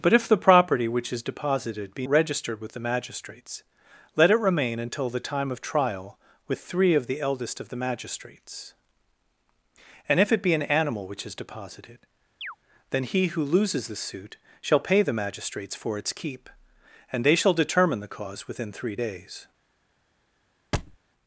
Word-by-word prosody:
But 170 - +4
if 235 -1 +6
the 220 - +6
property 180 -10 +7
which 120 +1 -3
is 120 - -3
deposited 115 -8 -4
be 130 +2 -6
registered 145 -7 +1
with 110 0 -11
the 125 - -10
magistrates, 120 +1 -6 0.5
let 160 +5 +8
it 225 - +6
remain 145 - +1
until 125 +3 -4
the 125 +1 -4
time 140 -1 -3
of 125 - -7
trial 110 -12 -2 0.3
with - - -3
three 180 -1 +2
of 145 -5 +2
the 130 +4 -4
eldest 135 -4 -3
of - - -10
the 125 - -10
magistrates; 125 -1 -7 1.3
and - - +4
if 200 +3 +5
it 220 -3 +3
be 180 -4 +3
an 150 -2 0
animal 145 -10 +1
which 100 +1 -9
is - - -10
deposited, - - -13 0.9
then 135 0 -1
he 185 +7 +1
who 170 -2 -3
loses 180 - +1
the 110 - -9
suit - - -8 0.2
shall - - +3
pay 195 +3 +4
the 200 - -1
magistrates 100 -2 -5
for 110 -2 -5
its 105 - -2
keep, 135 -6 -9 0.6
and 125 -2 -3
they 150 +4 +7
shall 185 +2 +5
determine 165 - +3
the 105 - -12
cause 100 -3 -10
within 110 -5 -7
three 110 -2 -7
days. 100 -5 -7
130 Hz, 165 wpm, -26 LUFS, 115-165 Hz, 1.3 s, let